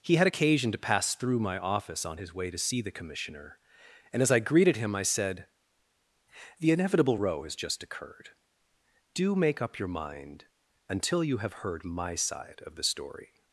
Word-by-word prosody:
He 170 Hz, -, +4 dB
had 185 Hz, +3 st, +6 dB
occasion 150 Hz, -9 st, +4 dB
to 115 Hz, -, -5 dB
pass -, -, +2 dB
through 125 Hz, -2 st, -1 dB
my 95 Hz, -3 st, -2 dB
office 100 Hz, +1 st, -3 dB
on 80 Hz, -1 st, -9 dB
his 90 Hz, -1 st, -12 dB
way 90 Hz, -1 st, -5 dB
to 90 Hz, -, -11 dB
see 120 Hz, +8 st, +1 dB
the 100 Hz, -4 st, -8 dB
Commissioner, 85 Hz, -3 st, -10 dB, 0.5 s
and 120 Hz, -, +1 dB
as 130 Hz, -, +5 dB
I 120 Hz, -, +7 dB
greeted 165 Hz, +7 st, +6 dB
him 105 Hz, -2 st, -3 dB
I 100 Hz, -, -2 dB
said," 95 Hz, 0 st, 0 dB, 1.1 s
The 160 Hz, -, +4 dB
inevitable 160 Hz, -, +4 dB
row 100 Hz, -2 st, -2 dB
has -, -, -7 dB
just -, -, -4 dB
occurred. -, -, -14 dB, 0.8 s
Do 195 Hz, +3 st, +1 dB
make 155 Hz, -8 st, +2 dB
up 115 Hz, -, -5 dB
your 100 Hz, -4 st, -4 dB
mind 75 Hz, -4 st, -10 dB, 0.4 s
until 165 Hz, -, 0 dB
you 135 Hz, -5 st, 0 dB
have -, -, -5 dB
heard 80 Hz, +1 st, -8 dB
my 90 Hz, 0 st, -6 dB
side -, -, -3 dB
of -, -, -15 dB
the -, -, -14 dB
story." -, -, -2 dB
110 Hz, 185 wpm, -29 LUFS, 90-150 Hz, 1.1 s, I